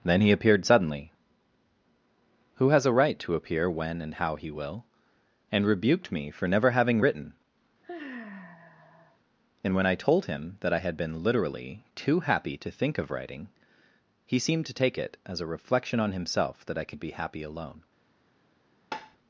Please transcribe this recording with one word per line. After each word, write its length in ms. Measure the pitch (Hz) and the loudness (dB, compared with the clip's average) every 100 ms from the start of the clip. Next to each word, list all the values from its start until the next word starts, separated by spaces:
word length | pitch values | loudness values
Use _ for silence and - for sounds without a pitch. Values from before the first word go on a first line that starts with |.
Then 180 | 85 90 | 4 6
he 100 | 104 | 6
appeared 340 | 101 110 104 | 6 6 4
suddenly 440 | 85 120 82 73 73 _ _ _ _ _ _ _ _ _ _ _ _ _ _ | 6 4 4 -4 -12 _ _ _ _ _ _ _ _ _ _ _ _ _ _
who 140 | _ 131 | _ 4
has 160 | 151 | 6
a 80 | 131 | 6
right 240 | 120 151 - | 4 4 0
to 160 | - | -2
appear 340 | 82 - 80 90 | -4 0 0 0
when 360 | 80 80 85 | 0 -4 -4
and 120 | 78 | -8
how 200 | 78 82 | -4 -4
he 160 | 78 80 | -4 -8
will 340 | 73 73 101 - _ _ _ _ _ _ | -8 -8 -8 -14 _ _ _ _ _ _
and 140 | 107 | 0
rebuked 460 | 101 101 110 180 - | 2 2 2 0 -2
me 180 | 82 73 | -6 -6
for 180 | - 90 | -4 0
never 240 | 101 127 | 4 4
having 300 | 123 120 113 | 4 2 4
written, 360 | 135 - - - _ _ _ _ - 349 285 247 220 196 175 170 165 - - - _ _ _ _ _ _ | 2 0 -12 -18 _ _ _ _ -16 -14 -12 -14 -16 -18 -18 -20 -20 -20 -20 -20 _ _ _ _ _ _
and 140 | 98 95 | 0 2
when 100 | 95 | 2
I 80 | |
told 300 | 90 - 175 | 2 2 2
him 320 | - 71 82 98 | 0 -8 -8 -6
that 140 | 90 | -2
I 60 | 85 | 0
had 180 | 87 80 | -2 -4
been 260 | 80 80 | -6 -2
literally 600 | 92 120 80 65 65 67 _ | 0 0 -2 -6 -12 -16 _
too 260 | - - 170 | -8 -2 -2
happy 360 | 151 92 78 69 | 0 -2 -2 -8
to 140 | - | -10
think 280 | - 139 147 | -4 -4 -2
of 140 | 76 | -4
writing, 360 | 65 64 65 104 _ _ _ _ _ _ _ _ | -6 -8 -12 -14 _ _ _ _ _ _ _ _
he 140 | 127 | -2
seemed 260 | - 160 156 | 0 -2 -4
to 60 | |
take 260 | - 131 - | 0 0 0
it 180 | 64 - | -6 -10
as 160 | - 87 | -12 -8
a 60 | 80 | -6
reflection 540 | 80 - 123 - 117 | -8 -2 -2 0 -2
on 100 | 107 | 0
himself 540 | 92 85 - 71 - | -2 -4 -2 -2 -4
that 140 | - 80 | -8 -8
I 60 | |
could 140 | 71 73 | -8 -10
be 120 | 80 | -10
happy 320 | - 80 80 | -8 -8 -8
alone. 420 | 76 80 76 78 _ _ _ _ _ _ _ _ _ _ _ 427 855 _ | -10 -10 -12 -16 _ _ _ _ _ _ _ _ _ _ _ -12 -12 _